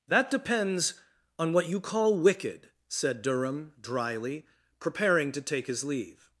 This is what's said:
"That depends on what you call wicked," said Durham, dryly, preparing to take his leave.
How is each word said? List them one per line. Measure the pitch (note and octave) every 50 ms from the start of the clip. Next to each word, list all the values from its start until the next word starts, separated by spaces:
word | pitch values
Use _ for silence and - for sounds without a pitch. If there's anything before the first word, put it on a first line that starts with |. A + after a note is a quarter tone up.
| _
"That | - D#3+ A#3 C4 -
depends | C#4 B3+ - - A#3+ A3+ G3+ G3 F#3 F3+ D#3+ - - - - _ _ _ _ _ _ -
on | E3 E3 E3
what | F3+ F3
you | D#3+ F#3 G3+
call | F#3+ - G#3 A3 A3 A3 G#3+ F3
wicked," | D#3 G3 F#3 - - A2+ E2 - - - _ _ _
said | _ - - - C#3 B2+ A#2
Durham, | G#2 C3+ C3 B2+ C3 C3 C3+ D3 D#3 D#3 D3 B2
dryly, | G#2+ A2+ B2 B2+ A#2 A#2 A#2 A2 A2+ B2+ C#3+ D3+ - _ _ _ _ _ _ _
preparing | - E3 D#3 - G#3 G3 F3 E3 D3 C#3+
to | C3+ C#3+
take | C3+ - D3+ C3+ B2
his | - B2 A#2 C3+
leave. | C#3+ C#3+ B2+ G2+ E2+ - _ - _ _ _